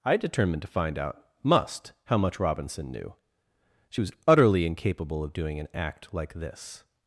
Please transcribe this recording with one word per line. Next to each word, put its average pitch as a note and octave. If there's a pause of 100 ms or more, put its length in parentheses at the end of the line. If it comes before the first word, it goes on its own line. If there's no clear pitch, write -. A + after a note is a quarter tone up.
I D3+
determined F#2
to -
find D#2+
out C#2+ (180)
must - (120)
how A#2
much F#2+
Robinson D2
knew. G1+ (720)
"She -
was F#2+ (140)
utterly A2
incapable E2
of D2+
doing D2+
an D2
act D#2+
like D#2+
this. - (220)